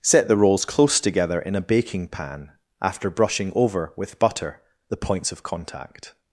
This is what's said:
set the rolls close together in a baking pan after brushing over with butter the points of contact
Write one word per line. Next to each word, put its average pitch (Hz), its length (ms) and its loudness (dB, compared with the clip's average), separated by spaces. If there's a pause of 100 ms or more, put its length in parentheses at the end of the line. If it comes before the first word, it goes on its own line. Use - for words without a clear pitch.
set - 260 4
the 110 100 4
rolls 98 280 4
close - 380 2
together 87 380 0
in 98 160 -4
a 98 60 -2
baking 98 460 0
pan 73 440 -12 (300)
after 95 300 -4
brushing 98 440 0
over 101 420 0
with - 220 -8
butter - 420 0 (280)
the - 80 -4
points - 340 -2
of - 120 -14
contact - 720 -12 (180)